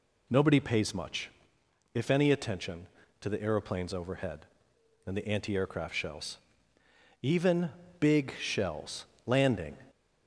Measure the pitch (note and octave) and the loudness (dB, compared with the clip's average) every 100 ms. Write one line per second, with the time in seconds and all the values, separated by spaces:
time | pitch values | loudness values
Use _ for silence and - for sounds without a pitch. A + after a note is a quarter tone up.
0 | _ _ _ B2+ D3+ C#3+ - A2+ G2+ F#2+ | _ _ _ 4 6 4 4 0 0 -4
1 | D2+ - - _ _ _ _ _ _ A#2+ | -6 -8 -10 _ _ _ _ _ _ -6
2 | - C#3 D3 C3+ - F2+ - E2+ F#2+ _ | 2 4 4 2 0 -6 -6 -10 -14 _
3 | _ _ G2+ G#2 G#2+ G#2+ - F#2 F2+ F#2 | _ _ -4 -2 0 0 0 -4 -4 -6
4 | F2 F2 F#2 D2+ - _ _ _ _ _ | -8 -8 -8 -10 -16 _ _ _ _ _
5 | - F#2+ G#2 G#2 - G2 F#2+ F#2+ D#2+ - | -6 -6 -2 -4 0 -2 -2 -4 -6 -6
6 | E2 D2+ - - _ _ _ _ _ _ | -8 -10 -12 -14 _ _ _ _ _ _
7 | _ _ B2+ E3+ F3+ F3 E3+ - - - | _ _ 0 2 4 2 0 -6 -20 2
8 | D3+ D3+ C3 - - - F#2 D2+ - - | 4 4 2 -8 -4 -2 -2 -4 -10 -12
9 | - _ - C3 C3+ G#2+ D2+ D2 - _ | -14 _ 0 4 4 2 -4 -10 -20 _
10 | _ _ | _ _